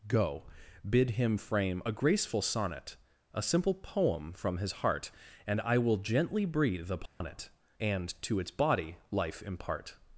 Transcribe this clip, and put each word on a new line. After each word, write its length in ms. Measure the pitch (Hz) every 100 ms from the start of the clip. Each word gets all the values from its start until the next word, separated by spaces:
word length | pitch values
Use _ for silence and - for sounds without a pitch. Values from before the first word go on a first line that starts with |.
| 104
Go, 380 | 113 85 71 - - - - 98
bid 240 | 120 127
him 260 | 107 117 107
frame 460 | - 104 95 90
a 80 | 117
graceful 500 | 107 143 202 - 107
sonnet, 540 | - 113 98 73 - - _ _ _
A 120 | -
simple 320 | - 170 190
poem 580 | 190 - 208 160 80 78
from 240 | 92 98 90
his 140 | 98
heart, 380 | - 117 73 - - - -
And 140 | - 104
I 160 | 107 120
will 200 | 117 104
gently 480 | 101 117 170 214
breathe 460 | 196 151 139 87 85
upon 360 | 90 - _ 80
it 220 | - - _ _ _
And 400 | 107 98 87 -
to 160 | - 101
its 120 | 90
body 460 | - 151 110 80 82 _
life 300 | 98 85 -
impart." 580 | 85 90 - 78 - - -